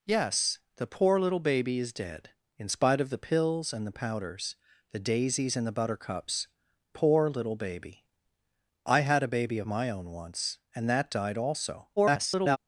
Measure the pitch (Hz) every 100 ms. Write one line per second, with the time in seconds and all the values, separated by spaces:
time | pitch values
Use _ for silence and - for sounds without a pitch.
0 | - 214 117 - - - _ - 123 -
1 | 190 190 185 180 156 131 123 123 120 -
2 | 92 78 - _ _ _ 101 - 131 135
3 | 135 127 - 160 160 165 156 110 104 -
4 | 117 110 90 92 - - _ _ _ 107
5 | 98 117 127 123 131 123 113 107 113 110
6 | - 90 - - - _ _ _ _ -
7 | 156 156 151 131 113 110 101 87 82 -
8 | _ _ _ _ _ _ _ _ - 135
9 | 143 143 131 120 117 110 101 107 127 98
10 | 87 85 82 85 - - _ 123 117 123
11 | - 110 101 104 127 156 - 85 - -
12 | 202 143 - 185 185 139